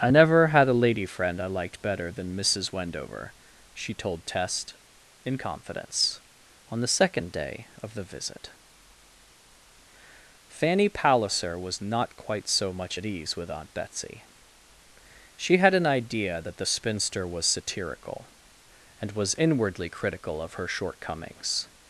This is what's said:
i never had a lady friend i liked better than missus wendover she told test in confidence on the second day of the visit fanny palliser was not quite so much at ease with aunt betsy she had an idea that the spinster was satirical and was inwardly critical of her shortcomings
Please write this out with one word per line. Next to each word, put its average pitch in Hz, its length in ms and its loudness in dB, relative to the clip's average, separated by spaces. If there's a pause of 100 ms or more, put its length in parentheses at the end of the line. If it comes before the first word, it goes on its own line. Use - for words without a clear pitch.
i 123 80 6
never 160 400 8
had 143 200 8
a 120 140 6
lady 107 240 4
friend 90 340 -2
i 92 60 -2
liked 92 360 -4
better 90 300 -2
than 92 240 -6
missus 98 360 -2
wendover 78 600 -8 (420)
she - 180 -8
told 87 320 -4
test - 500 -4 (500)
in 131 120 -2
confidence - 840 -4 (500)
on 113 100 -4
the 120 60 0
second 120 460 0
day 73 340 -6 (160)
of 107 120 -12
the 101 100 -8
visit - 460 -12 (2000)
fanny 190 420 2
palliser 107 720 2
was 92 220 -6
not 113 340 -2
quite - 340 -6
so 95 240 0
much 90 280 -6
at 92 80 -8
ease 90 320 -4
with 85 120 -6
aunt 78 240 -8
betsy - 500 -8 (1120)
she - 200 4
had 190 160 8
an 180 120 4
idea 113 560 0
that 87 160 -10
the 95 80 -4
spinster 104 600 -2
was 87 200 -4
satirical - 840 -4 (720)
and 104 140 -6
was 101 240 0
inwardly 113 500 2
critical 87 540 -4
of 82 120 -8
her 90 140 -6
shortcomings - 1000 -6 (220)